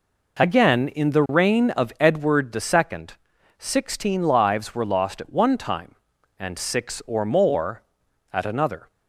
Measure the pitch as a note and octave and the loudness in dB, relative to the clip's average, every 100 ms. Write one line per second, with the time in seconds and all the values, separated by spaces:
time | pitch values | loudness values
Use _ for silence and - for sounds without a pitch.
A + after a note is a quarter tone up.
0 | _ _ _ - F3+ B3 G#3 A#2+ C#3 D3+ | _ _ _ 0 2 6 4 4 0 0
1 | D3+ D3 C#3+ D3 F#3+ A3+ A#3+ - A#2+ - | 2 2 2 2 4 2 0 0 -4 2
2 | D#3 D#3 D3 D3 B2+ A2+ - E3+ D#3+ E2+ | 2 2 0 0 -2 -8 0 0 0 -8
3 | D#2+ - _ _ _ _ - C4+ - - | -12 -20 _ _ _ _ -4 -4 -4 -6
4 | G#3 F#3+ E3+ B2+ G2+ G#2+ A2 A#2+ G#2+ F#2+ | -4 -2 2 4 4 0 -4 -6 -2 0
5 | F#2+ - - D#3+ A#3+ C4 - E2+ F2 _ | -2 -6 -6 0 0 0 -4 -6 -6 _
6 | _ _ _ _ F#2+ F2 - B2 - - | _ _ _ _ -10 -8 -4 -4 -6 -14
7 | - A2 G#2 D#3+ F#3+ C#3 E2+ A2+ _ _ | -6 -4 0 2 2 0 -4 -8 _ _
8 | _ _ _ F#2+ G#2 A#2 D3 F2+ - _ | _ _ _ -6 -4 -2 -4 -6 -18 _